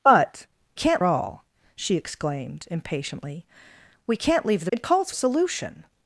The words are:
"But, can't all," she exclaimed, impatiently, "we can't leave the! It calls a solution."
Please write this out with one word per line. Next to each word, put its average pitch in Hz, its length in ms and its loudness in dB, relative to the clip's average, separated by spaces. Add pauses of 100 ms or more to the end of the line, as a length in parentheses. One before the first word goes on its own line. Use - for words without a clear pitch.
"But, - 440 4 (280)
can't - 280 0
all," 147 420 -2 (300)
she - 200 -2
exclaimed, 143 760 -6
impatiently, 147 760 -8 (600)
"we 226 100 0
can't - 280 2
leave 196 200 0
the! 180 60 -2
It 240 120 -2
calls 370 280 2
a - 40 -12
solution." 254 720 -2 (200)